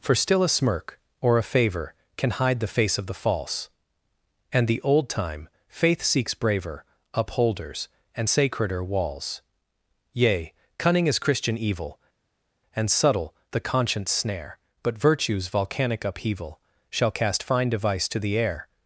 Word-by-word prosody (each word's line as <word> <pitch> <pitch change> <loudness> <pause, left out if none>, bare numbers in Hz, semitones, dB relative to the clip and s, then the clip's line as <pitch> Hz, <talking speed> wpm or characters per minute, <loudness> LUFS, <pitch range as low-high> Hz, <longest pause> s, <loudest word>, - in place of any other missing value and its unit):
For 135 - +3
still 190 - +4
a 180 - +3
smirk 125 - +1 0.2
or 120 -1 +5
a 115 - +2
favor 100 - +1 0.2
Can - - 0
hide 130 -1 +1
the 110 -3 -4
face 110 -5 +3
of 100 - -5
the - - -9
false; - - -2 0.8
And 125 -2 +3
the 115 +2 +1
old 140 -1 +3
time 80 -7 -4 0.2
Faith 165 0 +2
seeks 130 -6 +2
braver 100 -6 -2 0.3
Upholders, 115 -1 -1 0.3
and 115 -2 0
sacreder 110 -8 +2
walls. 90 -7 -3 0.7
Yea, 100 -10 +2 0.2
cunning 175 0 +3
is 145 - +3
Christian 120 -5 +1
evil, 105 -7 -4 0.8
And 110 -2 +1
subtle - - +3 0.2
the - - -1
conscience' 110 -6 0
snare; 95 -9 -2 0.3
But 115 -2 -1
virtue's 110 -9 +2
volcanic 110 +4 -1
upheaval 100 +1 -5 0.3
Shall - - +1
cast - - 0
fine 125 -1 +1
device 105 -6 0
to 110 - -2
the 105 +1 -1
air! 110 -6 -1
110 Hz, 145 wpm, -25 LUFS, 95-125 Hz, 0.8 s, or